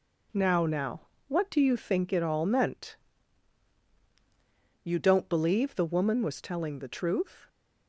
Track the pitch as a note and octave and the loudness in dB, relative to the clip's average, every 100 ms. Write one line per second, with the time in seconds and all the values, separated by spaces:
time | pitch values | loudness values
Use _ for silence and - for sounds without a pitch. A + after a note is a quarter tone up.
0 | _ _ _ G3+ F#3+ F3 E3 D3+ C3+ - | _ _ _ -2 2 2 0 -2 -4 -6
1 | - _ _ C#4+ F#4+ D4+ C#4 A#3+ - F#3 | -14 _ _ -2 0 2 2 0 0 -2
2 | F3+ F3+ E3 D#3 F3 B3+ D#3+ - - - | 0 0 0 0 0 2 0 -4 -16 -20
3 | _ _ _ _ _ _ _ _ _ _ | _ _ _ _ _ _ _ _ _ _
4 | _ _ _ _ _ _ _ _ E3+ E3+ | _ _ _ _ _ _ _ _ -4 2
5 | F#3+ F#3+ F#3 E3 E3 G#3 C#4 - E3 E3+ | 4 4 2 0 2 0 0 -2 0 0
6 | G#3 A#3+ F#3+ - - F3 D#3 C#3+ B2+ - | 0 0 -2 -6 -8 -6 -4 -6 -10 -4
7 | E3+ A3 G4 - - _ _ _ | -2 -2 -4 -10 -20 _ _ _